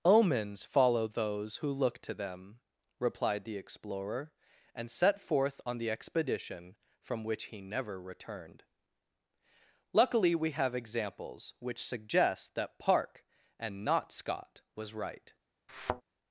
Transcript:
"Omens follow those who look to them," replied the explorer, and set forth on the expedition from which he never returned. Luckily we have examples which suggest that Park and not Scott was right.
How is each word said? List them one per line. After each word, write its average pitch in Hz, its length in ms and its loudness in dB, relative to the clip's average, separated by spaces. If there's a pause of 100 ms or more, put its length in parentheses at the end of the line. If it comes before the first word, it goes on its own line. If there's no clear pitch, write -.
"Omens 151 600 4
follow 120 420 4
those 107 500 -2
who 143 180 -2
look 135 300 0
to 110 100 -8
them," 95 480 -8 (380)
replied 113 440 0
the 107 140 -4
explorer, 101 760 -6 (400)
and 117 160 -8
set 196 300 2
forth 139 460 0
on 123 120 -2
the 113 140 -2
expedition 104 880 -4 (240)
from 113 240 -6
which 110 200 -2
he 104 160 -12
never 101 400 -6
returned. 90 600 -12 (1300)
Luckily 208 440 6
we 160 160 0
have 135 220 0
examples 110 880 -6
which 120 240 -4
suggest 110 720 0
that - 240 -6
Park - 460 0 (320)
and 101 260 -8
not 147 300 0
Scott - 480 -6 (120)
was 107 200 -8
right. 101 400 -8 (1000)